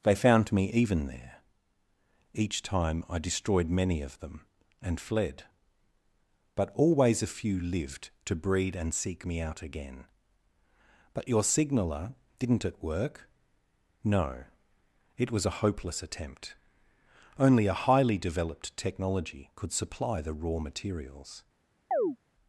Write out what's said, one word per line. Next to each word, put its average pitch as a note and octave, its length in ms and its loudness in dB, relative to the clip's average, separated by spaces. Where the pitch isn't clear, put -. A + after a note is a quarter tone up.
"They G#2 120 6
found A2+ 360 6
me G2 200 2
even G#2 360 2
there. B1+ 360 -14
Each G#2 280 -2
time E2 460 0
I F2 120 -4
destroyed F2 500 0
many F2+ 320 2
of C#2 180 -12
them, - 260 -14
and E2+ 180 -4
fled. G2 460 -4
But G2 180 -2
always C3+ 480 4
a G#2+ 60 -2
few G2 340 -2
lived E2+ 480 -4
to G2 100 -2
breed F#2+ 400 0
and E2 180 -4
seek - 320 -6
me E2+ 140 -2
out D#2+ 220 -6
again." C#2 460 -12
"But - 140 -6
your A2 160 2
signaller A2 720 0
didn't A#2+ 260 2
it E2+ 160 -4
work?" E2 480 -4
"No. D2 440 0
It - 140 -2
was G#2+ 140 -2
a F#2+ 140 0
hopeless G2+ 420 0
attempt. - 540 -12
Only B2+ 300 6
a F2+ 140 0
highly C3 360 6
developed E2 600 -4
technology F#2 800 -4
could F2 160 -6
supply A#2 480 -4
the D#2 120 -6
raw E2 260 -2
materials. D2+ 840 -8